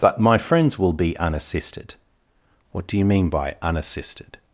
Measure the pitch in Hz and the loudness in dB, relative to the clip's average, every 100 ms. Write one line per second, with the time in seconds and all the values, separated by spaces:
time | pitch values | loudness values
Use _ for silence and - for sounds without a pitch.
0 | 101 - 110 113 - 165 151 - 95 80 | 2 4 4 4 4 2 2 2 0 2
1 | 85 - 82 78 - 85 - - - - | -2 0 -2 -2 -4 -4 -6 -12 -18 -20
2 | _ _ _ _ _ _ _ 92 90 101 | _ _ _ _ _ _ _ -12 -4 0
3 | 98 98 90 73 71 - 85 80 - - | 4 4 2 0 -4 -4 -4 -2 -4 -6
4 | - - - - _ | -8 -12 -16 -20 _